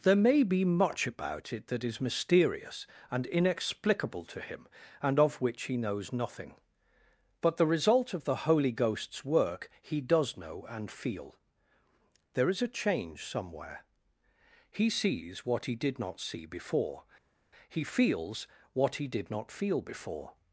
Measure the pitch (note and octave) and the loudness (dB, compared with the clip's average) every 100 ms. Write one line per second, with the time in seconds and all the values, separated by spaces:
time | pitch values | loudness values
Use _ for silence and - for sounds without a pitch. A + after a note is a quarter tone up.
0 | F#3+ G3+ A3 D4 G#3+ F#3 F#3 E3+ F3+ - | 6 6 6 6 4 4 4 4 2 2
1 | B2 - D2 D2+ - A2+ - A#2+ A#2+ A2 | -4 -4 -6 -6 -6 -10 -4 -4 -4 -2
2 | B2+ - - F3+ D3 D2 - - - - | -4 -4 4 6 6 0 -8 -14 -16 -20
3 | - B2+ B2+ E3+ F3+ F3+ - - G#3 G#3 | -6 -4 -2 2 2 0 -6 -4 0 0
4 | - F2+ - - - - - - - - | -2 -8 -10 -12 -10 -12 -14 -20 -20 -4
5 | C#3 C#3 D3 - B2 - - B2 A2 G#2 | 0 4 4 4 -2 -2 -4 -2 -2 -2
6 | F#2+ B2 A#2+ - - - _ _ _ _ | -4 -4 -4 -6 -14 -16 _ _ _ _
7 | _ _ _ _ E3 D#3+ D#3+ D#3+ G#3 B3+ | _ _ _ _ 0 4 4 4 6 4
8 | B3 E3+ - B2+ - D#3+ C3+ A#2 A#2 G#2+ | 2 -4 -2 -2 4 4 4 2 0 0
9 | - - C3+ D#3 F#2+ F2+ - _ - D3+ | -6 -10 2 2 2 -2 -14 _ -6 -6
10 | B2+ E3 C3+ - E2 E2+ A2 A#2 G#2 - | 2 2 2 -6 -10 -10 -10 -8 -10 -6
11 | C3+ F#2 C#2 _ _ _ _ _ _ _ | -6 -6 -10 _ _ _ _ _ _ _
12 | _ _ _ - C#3 F#3+ A#3+ - G#3 E3 | _ _ _ 0 0 0 -4 -2 0 0
13 | E2+ D#2 - C3 F#2 D#2 D#2 D2 _ _ | -4 -10 -8 -6 -6 -10 -12 -14 _ _
14 | _ _ _ _ _ _ _ - A3 - | _ _ _ _ _ _ _ 0 0 2
15 | G3+ G#2 E2+ G2 B2+ A#2+ - A#2 C#3+ C3+ | 0 0 -6 -8 -2 -2 -2 -2 -2 -2
16 | F#2+ - - F#2 D#2+ F2 - D#3 E2+ C#2+ | -6 -6 -10 -10 -10 -12 -4 -2 -2 -6
17 | _ _ _ _ _ - _ E3 D3 - | _ _ _ _ _ -20 _ -8 -4 2
18 | B3 F#2+ E2 A2+ - - _ C3 C#3 - | 2 2 -4 -8 -12 -20 _ 0 0 0
19 | C#3 A2+ F2+ G#2+ - - G3+ D3+ F#2 A#2 | -4 -4 -4 -8 -8 -4 -2 -2 -4 -10
20 | - D#2 - _ _ | -8 -8 -10 _ _